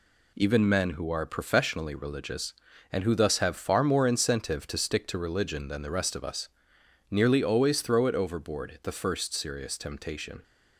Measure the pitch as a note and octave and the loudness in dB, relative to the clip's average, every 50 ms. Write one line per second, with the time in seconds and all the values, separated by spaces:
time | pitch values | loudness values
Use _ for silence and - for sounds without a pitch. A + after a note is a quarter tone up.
0 | _ _ _ _ _ _ _ - G2+ G2+ A#2+ A2+ G#2+ G2+ G2+ G2 F#2 F2+ D#2+ D#2 | _ _ _ _ _ _ _ 0 2 4 6 6 6 6 6 4 4 0 -2 -4
1 | E2+ D#2+ E2 D#2+ D#2 - - - E2 - - A#2+ - - - E2 D#2+ D2+ C#2+ C#2+ | -4 -2 -2 -2 -4 -4 -6 -8 -4 2 2 2 2 2 -4 -4 -6 -6 -6 -8
2 | C#2+ D2 C#2+ C#2 C#2 - - - - - - _ _ _ - - - _ - G2 | -8 -8 -8 -8 -8 -8 -8 -6 -8 -10 -10 _ _ _ -20 -20 -14 _ -4 0
3 | F#2 A#2 A2+ G2+ G#2+ G2 - - G2+ F#2 F2 - - - F#2+ A2+ C#3+ D3 C#3 C#3 | 2 2 4 6 6 4 4 2 2 0 0 -2 0 2 4 4 4 4 4 4
4 | C3 B2 B2 A#2+ - - A#2+ A2 - - D#2 C#2+ - - - - - - - G#2+ | 4 4 2 2 2 2 2 0 0 -2 -4 -4 -4 -6 -4 -4 -2 0 -2 -2
5 | - - - F2+ E2+ E2+ E2 G2 G2+ D#2+ E2 D2 C#2+ C#2 C#2+ D2 D2 C#2+ E2 F#2 | -2 -4 -6 -4 -4 -2 -2 -2 -2 -2 -4 -8 -6 -6 -8 -8 -6 -4 -4 -2
6 | F2 - - C#2 C2 B1+ - - - - _ _ _ _ _ _ _ _ _ _ | -2 -2 -6 -6 -8 -8 -8 -8 -10 -10 _ _ _ _ _ _ _ _ _ _
7 | _ _ G2 G2+ A2 B2 C3 C#3 G2 D#2+ A2 A#2 C3+ C#3+ C#3+ - - - A#2 A#2 | _ _ 2 4 4 4 4 4 2 2 2 4 4 2 2 0 0 2 2 4
8 | B2+ C3 - E2+ F#2+ E2+ F2 E2 D#2 - D2+ C#2+ C2 C#2+ D2+ - - F#2+ - - | 4 2 0 0 -2 -2 -4 -8 -6 -8 -8 -8 -8 -10 -12 -10 -8 -8 -8 -2
9 | - F#2+ E2 - - - - - - D#2 C#2 C#2 C2+ C#2 - - - D2 D2 D2 | -2 -2 -2 -2 -4 -6 -6 -6 -6 -6 -8 -8 -8 -8 -8 -8 -8 -10 -10 -8
10 | - D2+ D#2 D2+ - - - - - _ _ _ _ _ _ | -8 -8 -8 -8 -10 -12 -12 -16 -16 _ _ _ _ _ _